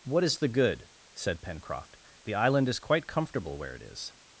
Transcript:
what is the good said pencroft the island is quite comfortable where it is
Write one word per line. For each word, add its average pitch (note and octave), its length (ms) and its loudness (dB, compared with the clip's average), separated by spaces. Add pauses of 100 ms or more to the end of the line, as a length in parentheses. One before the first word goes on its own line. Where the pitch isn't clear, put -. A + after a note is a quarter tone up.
what D#3 200 2
is E3 160 0
the D3+ 80 2
good A#2 420 2 (240)
said F2 280 -2
pencroft D#2+ 560 -8 (260)
the G#2+ 120 -6
island C3 340 4
is B2+ 100 -2
quite D3+ 280 0
comfortable F#2+ 500 -4
where C2+ 180 -8
it A#1 60 -14
is - 320 -14 (280)